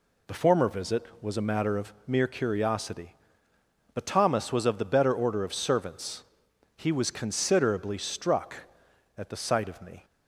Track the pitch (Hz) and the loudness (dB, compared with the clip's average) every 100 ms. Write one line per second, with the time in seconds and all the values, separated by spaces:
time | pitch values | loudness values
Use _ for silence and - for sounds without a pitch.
0 | _ _ - - 170 175 117 98 90 113 | _ _ -14 2 4 6 4 0 -2 -4
1 | - - 107 104 107 107 107 101 101 - | -4 -10 -6 -4 -2 0 0 -2 -4 -14
2 | - 127 127 - 123 104 110 110 - 87 | -2 0 0 0 -2 0 0 -2 -6 -12
3 | 85 _ _ _ _ _ _ _ _ - | -14 _ _ _ _ _ _ _ _ -8
4 | - 190 196 123 - 123 113 104 104 135 | 0 4 4 2 0 0 0 0 2 4
5 | 131 117 120 107 95 - - 123 92 80 | 4 2 0 0 -2 -4 0 0 -2 -10
6 | - - - _ _ _ _ _ 160 147 | -12 -12 -18 _ _ _ _ _ -2 0
7 | 120 - 113 - - 190 123 98 101 101 | -2 -2 -6 -4 2 4 4 0 -4 -6
8 | - - 175 131 - - - _ _ _ | -6 -4 0 0 -2 -16 -20 _ _ _
9 | _ - 98 110 - 117 98 87 90 87 | _ -14 -10 -8 0 0 0 -10 -16 -18
10 | _ _ | _ _